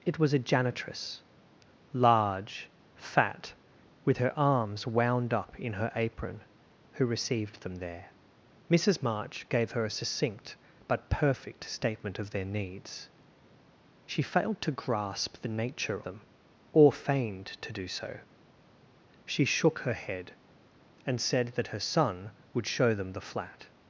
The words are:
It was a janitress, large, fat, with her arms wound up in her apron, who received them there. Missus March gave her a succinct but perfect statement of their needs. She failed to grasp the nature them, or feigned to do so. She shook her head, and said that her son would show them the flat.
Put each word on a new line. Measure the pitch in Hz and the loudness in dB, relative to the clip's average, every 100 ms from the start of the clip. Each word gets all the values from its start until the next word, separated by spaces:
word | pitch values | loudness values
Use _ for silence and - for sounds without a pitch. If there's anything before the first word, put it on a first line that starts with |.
It | - 160 | -2 2
was | 151 | 4
a | 139 | 4
janitress, | 120 131 127 120 - - - - - - - - - - - | 4 2 2 -2 -10 -10 -10 -12 -18 -20 -20 -20 -20 -20 -8
large, | 131 120 113 104 95 107 - - _ - | 6 8 8 4 0 -6 -12 -16 _ -20
fat, | - - - 104 - - - _ - - - | -18 2 2 2 -2 -16 -18 _ -20 -20 -2
with | - 127 | 0 2
her | 127 | 2
arms | - 143 131 107 101 - | 4 4 4 0 -4 0
wound | 113 120 123 120 | 2 4 2 2
up | 113 - - | -2 -2 -8
in | 123 | -6
her | 98 110 | -2 -2
apron, | 117 113 - 95 101 - - - - - | 0 -2 -4 -10 -10 -16 -20 -20 -20 -20
who | - | -2
received | 127 117 - 120 104 - | 0 0 -2 -4 -4 -8
them | 95 | -10
there. | 90 87 85 - - - _ _ - - | -8 -8 -10 -16 -20 -20 _ _ -20 0
Missus | 165 - 185 | 2 4 2
March | 123 107 - - - | 0 -2 -6 -12 -2
gave | 123 113 | 0 0
her | 123 | -2
a | 107 | -4
succinct | - - - 135 101 - - - - - | -4 -6 -2 -4 -4 -16 -18 -20 -20 -2
but | 123 - | -2 0
perfect | - 147 127 - - | 2 2 0 -6 -14
statement | - - 120 110 104 95 | -14 -4 -4 -2 -6 -6
of | 101 | -6
their | 101 | -4
needs. | 95 104 95 95 - - - - - - - - - _ _ _ | -2 -4 -4 -10 -14 -16 -16 -20 -20 -20 -20 -20 -20 _ _ _
She | - - | -6 -4
failed | - 185 208 208 | 0 0 0 -2
to | - | -4
grasp | 135 - 107 101 95 - - | -4 -2 -2 -2 -4 -8 -6
the | 123 | -6
nature | 110 120 - - 95 | -4 -4 -4 -6 -4
them, | 92 104 - _ _ _ - | -6 -12 -18 _ _ _ 4
or | 160 147 | 8 10
feigned | - - 139 117 95 98 - | 8 0 0 0 -6 -12 -12
to | - | -10
do | 107 95 | -8 -6
so. | - - - - - - _ - - - - _ - - | -6 -8 -10 -18 -20 -20 _ -20 -20 -20 -20 _ -20 -6
She | - | 2
shook | 135 - 160 - | 2 4 2 2
her | 131 | -4
head, | 107 - 92 90 - - - - - - - | -4 -6 -8 -10 -18 -20 -20 -20 -20 -20 -10
and | - 123 | -4 -2
said | - 131 123 | 0 0 0
that | 123 113 | -4 -4
her | 107 | -6
son | - 165 131 90 104 - - | 0 2 2 0 -10 -16 -6
would | 123 104 | -4 -4
show | - 123 | 2 2
them | 104 95 | 2 -4
the | 95 | -8
flat. | - 113 87 - - - | -8 -8 -8 -14 -20 -20